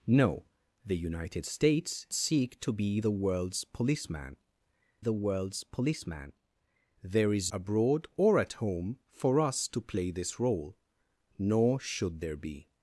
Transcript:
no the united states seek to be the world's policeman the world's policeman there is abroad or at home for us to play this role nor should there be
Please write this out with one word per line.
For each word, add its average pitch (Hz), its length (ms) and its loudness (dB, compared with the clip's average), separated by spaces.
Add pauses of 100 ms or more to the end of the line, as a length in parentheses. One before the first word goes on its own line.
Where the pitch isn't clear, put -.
no 117 380 4 (400)
the 98 120 0
united 82 480 -4
states - 680 2
seek - 480 0
to 127 120 -2
be 101 260 0
the 107 140 2
world's 92 540 0
policeman 80 720 -4 (640)
the 113 140 0
world's 98 520 -2
policeman 90 680 -4 (720)
there 104 300 2
is 98 200 -2
abroad 107 680 0
or 202 220 4
at - 160 0
home 98 440 -4 (120)
for 135 300 2
us 143 300 -2
to 117 120 -4
play 92 300 -2
this 87 280 -6
role 98 360 -2 (600)
nor 113 420 4
should 82 400 -4
there 80 160 -4
be 73 320 -10 (140)